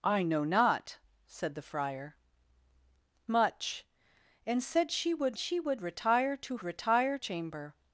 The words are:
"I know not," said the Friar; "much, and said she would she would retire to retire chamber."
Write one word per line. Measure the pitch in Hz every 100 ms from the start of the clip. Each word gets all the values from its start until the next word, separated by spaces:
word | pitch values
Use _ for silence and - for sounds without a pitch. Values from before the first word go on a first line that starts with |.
"I | 185 202
know | 170 156
not," | 147 190 240 147 - - _ _ _
said | - 156
the | 147
Friar; | - 151 139 135 143 _ _ _ _ _ _ _ _ _ _ _ -
"much, | 233 220 - - - - _ _ _ _ _
and | - 247
said | 247 330 320
she | - 339
would | 320 269 220
she | - 349
would | 302 254
retire | 175 - 226 233 269 277
to | - 240
retire | 175 170 226 233 262 277
chamber." | - 170 165 156 147 _ _